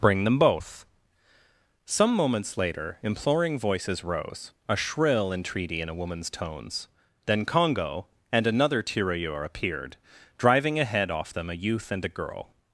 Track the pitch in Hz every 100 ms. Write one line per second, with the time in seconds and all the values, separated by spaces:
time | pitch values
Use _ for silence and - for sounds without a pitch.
0 | 107 95 104 135 156 80 - - - _
1 | _ _ _ _ _ _ _ _ - -
2 | 220 233 143 113 101 - 90 78 80 -
3 | 107 104 143 156 170 143 107 92 - 90
4 | 87 82 73 - - _ - 104 - -
5 | 156 120 95 92 87 98 87 82 80 82
6 | 87 85 82 - 85 76 55 - - _
7 | _ _ - 107 107 165 170 113 78 76
8 | - _ _ 117 113 113 147 131 - -
9 | 95 85 82 73 76 - 95 76 67 -
10 | _ - - - 123 131 151 156 123 107
11 | 95 80 78 90 85 87 101 113 - 98
12 | 87 87 78 92 - _ _